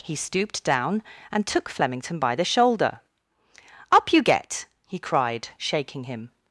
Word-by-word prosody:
He 160 - -7
stooped 190 +8 -3
down 175 +12 0 0.3
and 210 0 -1
took 345 - -1
Flemington 130 +6 -3
by 120 -7 0
the 175 - 0
shoulder. 240 +2 +3 0.9
"Up 420 +2 +6
you 325 -3 +7
get!" - - +1 0.2
he 190 - -8
cried, 120 -9 -2
shaking 140 -4 -4
him. 120 -2 -11
170 Hz, 150 wpm, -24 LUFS, 125-210 Hz, 0.9 s, you